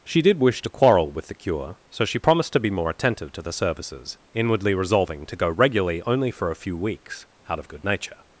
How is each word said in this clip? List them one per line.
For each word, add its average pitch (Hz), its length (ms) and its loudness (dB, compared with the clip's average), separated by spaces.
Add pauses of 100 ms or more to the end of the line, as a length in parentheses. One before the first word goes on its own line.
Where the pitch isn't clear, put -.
She - 180 2
did 175 200 4
wish 127 220 4
to - 60 -4
quarrel 92 420 6
with 76 160 -8
the - 80 -10
cure, 76 420 -6 (120)
so - 160 -2
she 120 140 -4
promised 160 340 2
to 143 60 2
be 107 120 0
more 85 180 0
attentive 92 440 -4
to 92 80 -10
the 82 120 -8
services, 80 640 -6 (160)
inwardly 110 400 0
resolving 90 540 0
to - 80 -10
go 90 120 0
regularly 92 560 2
only 127 280 -2
for - 180 -4
a 80 60 -4
few 92 200 -8
weeks, 90 520 -8 (200)
out 82 120 -4
of 76 80 -16
good - 160 -16
nature. 98 340 -4 (240)